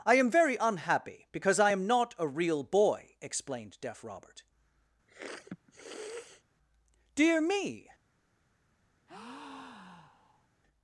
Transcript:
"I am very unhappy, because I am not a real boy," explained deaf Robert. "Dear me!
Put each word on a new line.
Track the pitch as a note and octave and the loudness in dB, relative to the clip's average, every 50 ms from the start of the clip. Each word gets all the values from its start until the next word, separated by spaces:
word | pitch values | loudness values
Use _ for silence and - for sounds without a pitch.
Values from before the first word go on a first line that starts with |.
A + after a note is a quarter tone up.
| - | 6
"I | G#3+ A#3+ | 6 6
am | C4 B3+ A#3+ | 6 6 6
very | B3+ E4+ E4 D4 B3 | 6 4 4 4 2
unhappy, | - A3 A3+ G#3 D#3+ C#3 E3+ D#3 - - G#2 - - _ _ | 0 0 0 -2 -2 0 0 0 0 0 -6 -18 -18 _ _
because | - E3 - F#3+ F#3 F#3 | -12 -2 0 2 4 4
I | G#3 G3+ | 4 4
am | G3+ F#3+ F#3 | 4 0 0
not | G3+ B3 A#3+ A#3+ A#3+ - - | 2 2 2 2 -2 -2 -6
a | E3 | -4
real | D3 C3 D#3 F3 E3 D#3+ D3 | -4 -2 -2 0 0 0 -2
boy," | C3 - - G3 G#3+ F#3 B2 G2 - - _ _ | -2 0 4 4 4 4 2 -2 -8 -20 _ _
explained | - B2+ - - - - C3+ A#2+ A2 G2+ - _ | -14 -10 -10 -8 -8 -8 -10 -10 -10 -14 -14 _
deaf | - A#2+ G#2+ - - | -12 -12 -10 -12 -14
Robert. | A2 G2 F2 - - _ - _ _ _ _ _ _ _ _ _ _ _ _ _ _ _ - - - - - - - - _ _ _ _ - - - - - G#4+ G#4+ A4+ A#4+ A#4 - - _ _ _ _ _ _ _ _ _ _ _ _ _ _ _ _ | -16 -16 -16 -18 -20 _ -20 _ _ _ _ _ _ _ _ _ _ _ _ _ _ _ -16 -14 -14 -14 -16 -16 -18 -18 _ _ _ _ -20 -20 -16 -14 -14 -12 -12 -12 -14 -16 -18 -20 _ _ _ _ _ _ _ _ _ _ _ _ _ _ _ _
"Dear | - D4+ E4 E4 D#4+ | 2 4 4 4 2
me! | D#4 E4+ G4 G4+ F4+ D#3+ A2+ G2+ - - - _ _ _ _ _ _ _ _ _ _ _ _ _ _ _ _ _ _ _ _ _ _ _ - G3+ G#3+ A#3+ C4 C#4+ C#4+ C#4 C4+ C4+ C4 B3+ A#3+ G#3 F#3 F3+ F3 E3+ D#3 C#3+ _ _ _ _ _ _ _ _ _ _ _ _ _ _ | 0 0 -2 -2 -4 -6 -10 -12 -18 -20 -20 _ _ _ _ _ _ _ _ _ _ _ _ _ _ _ _ _ _ _ _ _ _ _ -20 -18 -18 -16 -16 -16 -16 -16 -16 -16 -18 -18 -20 -20 -20 -20 -20 -20 -20 -20 _ _ _ _ _ _ _ _ _ _ _ _ _ _